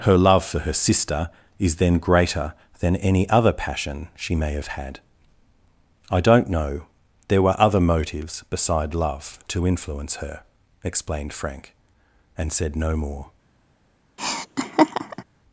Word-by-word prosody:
"Her 95 -3 +6
love 95 0 +7
for - - -4
her - - -3
sister 80 +3 +1 0.3
is 85 -5 +1
then 85 -1 +4
greater 90 0 +2 0.3
than 90 +1 +2
any 95 0 +2
other 110 -2 +6
passion - - -6
she - - -4
may 75 -2 -2
have 75 - -6
had." 65 -1 -10 1.1
"I 90 - +2
don't 115 +2 +7
know; 75 -6 -3 0.4
there 95 -1 +4
were 95 0 +4
other 105 -2 +5
motives 80 -1 -1
beside 80 -2 -1
love 80 -3 -4
to 90 +1 -1
influence 75 -5 -4
her," - - -11 0.4
explained 75 -2 -4
Frank, - - -10 0.6
and 80 - -4
said 80 0 -2
no 80 0 -1
more. 70 -1 -7
85 Hz, 130 wpm, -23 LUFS, 75-95 Hz, 1.1 s, love